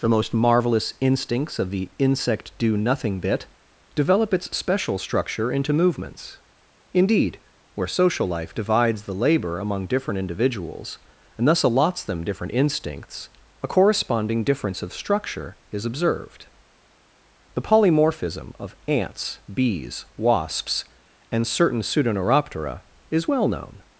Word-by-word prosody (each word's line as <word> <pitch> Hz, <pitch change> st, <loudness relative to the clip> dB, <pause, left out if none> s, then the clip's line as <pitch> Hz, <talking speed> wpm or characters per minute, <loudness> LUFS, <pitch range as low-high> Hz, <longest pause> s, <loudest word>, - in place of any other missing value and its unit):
The 115 Hz, -, +2 dB
most 110 Hz, -1 st, +2 dB
marvelous 120 Hz, -1 st, +3 dB
instincts 135 Hz, +1 st, 0 dB
of 95 Hz, -, -1 dB
the 95 Hz, -1 st, -5 dB
insect 135 Hz, -4 st, 0 dB
do 115 Hz, -2 st, +2 dB
nothing 110 Hz, -2 st, 0 dB
bit -, -, -1 dB, 0.5 s
develop 190 Hz, +8 st, +3 dB
its 180 Hz, 0 st, 0 dB
special 185 Hz, -, 0 dB
structure 110 Hz, +4 st, -2 dB
into 140 Hz, +3 st, 0 dB
movements: 175 Hz, +3 st, -1 dB, 0.5 s
indeed, 190 Hz, +4 st, +3 dB, 0.4 s
where -, -, -2 dB
social 180 Hz, -1 st, +2 dB
life 85 Hz, -2 st, -5 dB
divides 110 Hz, 0 st, +1 dB
the 100 Hz, -, -7 dB
labor 95 Hz, -, +1 dB
among 100 Hz, -2 st, -3 dB
different 130 Hz, -1 st, -2 dB
individuals, 95 Hz, +1 st, -3 dB, 0.4 s
and 120 Hz, -, +2 dB
thus 165 Hz, +2 st, +5 dB
allots 145 Hz, +9 st, +3 dB
them 85 Hz, -5 st, -5 dB
different 100 Hz, +4 st, -5 dB
instincts, 130 Hz, -, -2 dB, 0.3 s
a -, -, -4 dB
corresponding 115 Hz, -, +3 dB
difference 105 Hz, -9 st, -1 dB
of 90 Hz, -, -7 dB
structure 205 Hz, +1 st, -3 dB, 0.2 s
is 105 Hz, +2 st, -4 dB
observed: 140 Hz, +9 st, -2 dB, 1.1 s
the -, -, -2 dB
polymorphism 160 Hz, -, +3 dB
of -, -, -11 dB
ants, -, -, -2 dB
bees, 95 Hz, -, -2 dB
wasps -, -, +1 dB, 0.4 s
and 115 Hz, 0 st, 0 dB
certain 120 Hz, -1 st, +2 dB
pseudoneuroptera 110 Hz, -, 0 dB, 0.3 s
is 160 Hz, -, +1 dB
well 280 Hz, -2 st, +3 dB
known. -, -, -6 dB
120 Hz, 130 wpm, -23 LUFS, 100-155 Hz, 1.1 s, thus